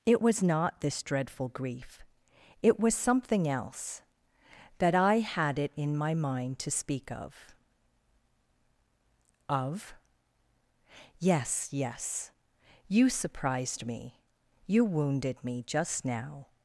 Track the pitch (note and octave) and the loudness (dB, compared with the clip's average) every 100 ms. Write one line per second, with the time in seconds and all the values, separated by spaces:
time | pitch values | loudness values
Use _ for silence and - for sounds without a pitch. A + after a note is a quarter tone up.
0 | - A#3 A3+ G#3+ F#3 D#3+ E3+ - D3 - | 4 4 4 4 2 4 0 -2 -4 -4
1 | - C#3 C3 - B2+ - C3 B2 - - | -4 -2 -2 -6 -8 -4 -6 -8 -14 -20
2 | - _ _ _ - - A3 - A3+ - | -20 _ _ _ -20 2 4 4 2 2
3 | - B3+ - G#3 D#3 C3+ - - - - | 2 2 4 0 2 0 -4 -10 -12 -14
4 | _ _ _ _ _ - - - F3+ F3+ | _ _ _ _ _ -20 -20 0 2 6
5 | G3 A3 G#3+ - D3+ C#3 C#3+ - D3 D3 | 4 4 2 0 0 0 -2 -2 -2 0
6 | D3+ E3 C#3+ C3 B2+ C3 - - - C3+ | 0 0 0 -2 -4 -6 -4 -6 -4 -6
7 | - A#2 - - - - _ _ _ _ | -6 -10 -10 -16 -20 -20 _ _ _ _
8 | _ _ _ _ _ _ _ _ _ _ | _ _ _ _ _ _ _ _ _ _
9 | _ _ _ _ - C#3 C3 F#3 - - | _ _ _ _ -2 -2 0 -6 -10 -20
10 | _ _ _ _ _ _ _ _ _ - | _ _ _ _ _ _ _ _ _ -20
11 | - _ F3+ D#3+ A#2+ - - C#3 B2+ - | -20 _ 2 2 0 -6 -6 -6 -6 -6
12 | - - - _ _ _ _ - _ G3+ | -8 -8 -12 _ _ _ _ -20 _ 4
13 | B3+ - F3 - C#3 B2+ C3 - A#2 A2+ | 4 2 -6 -4 -2 -2 -4 -6 -8 -8
14 | A#2+ _ _ _ _ _ - G#3+ A#3 D#3+ | -12 _ _ _ _ _ 0 2 4 2
15 | C#3+ C#3 C3+ B2 C#3+ B2 A#2 D3+ E3+ - | 0 0 -2 -4 -8 -8 -4 -4 -2 -4
16 | C3+ A2+ C3+ C#3+ C3+ _ | -4 -4 -6 -14 -20 _